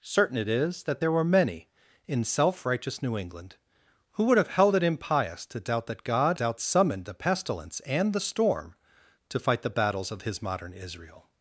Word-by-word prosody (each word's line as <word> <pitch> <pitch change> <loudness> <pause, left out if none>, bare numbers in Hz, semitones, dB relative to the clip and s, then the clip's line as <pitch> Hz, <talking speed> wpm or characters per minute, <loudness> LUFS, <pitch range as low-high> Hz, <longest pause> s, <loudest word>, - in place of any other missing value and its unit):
Certain 205 -10 +2
it 110 -2 -2
is 150 +10 0
that 145 - -3
there 160 0 +1
were 165 0 +3
many 170 - +2 0.4
in 120 -5 -1
self 150 +9 +1
righteous 125 +2 -3
New 120 -4 -2
England 90 -1 -10 0.6
who 215 - 0
would 250 -1 +6
have 205 - +4
held 195 +1 +5
it 190 - +3
impious 165 -5 0
to - - -9
doubt 115 -1 -3
that 115 - -8
God 140 +9 +2
doubt 115 -7 -2
summoned 170 - +2
the 100 - -10
pestilence 185 - -3
and 185 +10 0
the 205 - 0
storm 200 +2 0 0.5
to - - -2
fight - - +1
the - - -3
battles 100 -2 -1
of 100 -4 -9
his 105 -5 -6
modern 90 -1 -7
Israel. 85 -3 -14
130 Hz, 195 wpm, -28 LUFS, -, 0.6 s, would